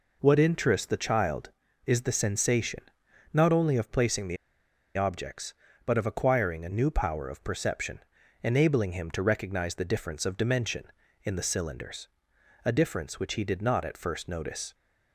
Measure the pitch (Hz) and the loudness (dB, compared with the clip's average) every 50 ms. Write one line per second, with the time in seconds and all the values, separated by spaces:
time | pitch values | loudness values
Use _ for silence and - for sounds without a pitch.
0 | _ _ _ _ - 139 147 147 151 165 170 - - 135 101 90 - - 107 - | _ _ _ _ 6 6 8 8 6 4 2 2 4 4 4 2 2 -2 -2 -2
1 | - - 117 110 98 82 71 62 - - _ _ _ _ _ _ _ - 123 120 | 0 0 2 2 2 2 0 -4 -8 -12 _ _ _ _ _ _ _ 0 0 0
2 | - 127 120 - - 104 101 - - - 120 120 - - - - - - _ _ | 0 -2 -2 0 0 0 0 0 0 2 2 0 0 -2 -8 -10 -14 -20 _ _
3 | _ _ _ - _ - - 151 160 170 165 165 165 156 135 120 107 _ - 131 | _ _ _ -20 _ -2 2 4 4 6 4 4 4 2 2 0 0 _ 2 2
4 | 123 113 - - 101 92 85 - _ _ _ _ _ _ _ _ _ _ _ 95 | 2 2 0 -2 -4 -6 -6 -8 _ _ _ _ _ _ _ _ _ _ _ 0
5 | 98 98 90 76 67 67 - - - - - _ _ _ _ _ _ - 120 113 | 0 0 -2 -4 -10 -12 -10 -12 -14 -14 -14 _ _ _ _ _ _ 0 0 2
6 | 101 113 - - - 131 131 123 107 90 82 80 82 87 98 107 131 151 - - | 0 0 -4 2 2 2 4 4 2 0 -2 -4 -6 -4 0 2 2 2 2 2
7 | - 85 78 78 67 65 69 - _ - - - - 110 - - - - - - | 0 0 -2 -4 -6 -8 -10 -8 _ -8 -6 -2 -2 -4 -4 -4 -8 -10 -10 -12
8 | _ _ _ _ _ _ _ _ - 113 120 135 156 165 139 123 104 92 90 95 | _ _ _ _ _ _ _ _ -2 0 4 4 4 4 4 2 0 0 -4 -6
9 | 82 82 - - 92 107 107 - - 95 98 92 87 87 - - 90 85 110 - | -6 -4 -4 0 2 2 2 2 -2 -6 -4 -4 -4 -4 -4 -6 -2 -2 -2 -2
10 | - 85 78 76 - 95 92 - 110 120 127 127 117 - - - - - _ _ | -2 -6 -8 -4 -4 -4 -2 0 0 0 2 0 0 -4 -6 -8 -10 -14 _ _
11 | _ _ _ _ _ 107 98 87 - - - 98 85 78 67 71 - - - - | _ _ _ _ _ -4 -4 -2 -2 -2 -2 -2 -2 -4 -6 -10 -12 -12 -12 -14
12 | - _ _ _ _ _ _ _ _ _ - _ _ 120 117 135 160 - - 92 | -16 _ _ _ _ _ _ _ _ _ -20 _ _ 0 2 2 2 2 0 -6
13 | 76 67 - - 95 - - - 104 101 95 87 104 120 123 95 - 78 - - | -6 -6 -6 -8 -6 -4 -2 -4 -2 -2 -2 -2 0 0 0 0 -2 -4 -10 -6
14 | - 87 78 - - - 90 82 76 69 - - - - _ _ _ _ _ _ | -4 -4 -4 -4 -6 -6 -6 -6 -6 -6 -8 -8 -10 -12 _ _ _ _ _ _
15 | _ _ | _ _